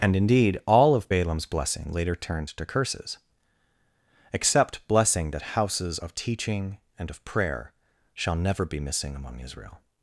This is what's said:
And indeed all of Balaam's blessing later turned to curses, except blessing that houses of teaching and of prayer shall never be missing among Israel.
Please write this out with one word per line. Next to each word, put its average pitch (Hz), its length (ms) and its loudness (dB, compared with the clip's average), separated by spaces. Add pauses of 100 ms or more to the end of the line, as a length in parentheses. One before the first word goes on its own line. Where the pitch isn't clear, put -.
And 98 140 4
indeed 104 500 4
all 135 300 8
of 110 140 -2
Balaam's 82 360 0
blessing 76 460 -4
later 85 240 -2
turned 80 340 -6
to - 180 -8
curses, - 520 -4 (1160)
except - 540 2
blessing 107 420 4
that 76 260 -6
houses 92 420 -2
of - 200 -10
teaching 104 640 -4 (180)
and 80 140 -6
of - 120 -16
prayer 76 500 -2 (400)
shall - 220 -2
never 92 300 0
be 76 140 -6
missing 69 360 -6
among 64 240 -10
Israel. 65 400 -16 (240)